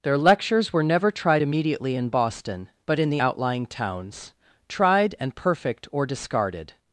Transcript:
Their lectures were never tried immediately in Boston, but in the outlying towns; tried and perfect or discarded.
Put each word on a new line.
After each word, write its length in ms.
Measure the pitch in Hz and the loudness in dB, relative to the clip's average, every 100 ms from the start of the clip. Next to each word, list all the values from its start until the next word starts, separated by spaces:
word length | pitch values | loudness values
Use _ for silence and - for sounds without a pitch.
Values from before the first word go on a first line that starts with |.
Their 140 | 147 143 | 0 4
lectures 560 | 160 202 - 226 214 | 6 4 2 0 2
were 100 | 165 | 0
never 280 | 156 175 208 | 2 2 2
tried 320 | - 175 156 | 0 2 2
immediately 540 | 143 151 156 147 131 | 2 0 0 -2 -2
in 140 | 127 123 | -2 0
Boston, 600 | 127 113 - - 92 92 _ | 0 0 -2 -8 -8 -10 _
but 140 | - 156 | -2 0
in 100 | 156 | 2
the 140 | 143 | 2
outlying 480 | 127 - 127 123 120 | 0 0 -4 -2 -6
towns; 680 | - 107 90 95 - - _ _ _ _ | -4 -4 -4 -10 -14 -20 _ _ _ _
tried 460 | - 185 196 208 - | 0 4 4 2 -2
and 160 | 131 | -8
perfect 540 | - 180 165 135 113 - | -2 -2 -2 -4 -6 -6
or 140 | 143 135 | -4 -4
discarded. 680 | 135 - 120 98 87 80 _ _ | -4 -4 -2 -2 -4 -12 _ _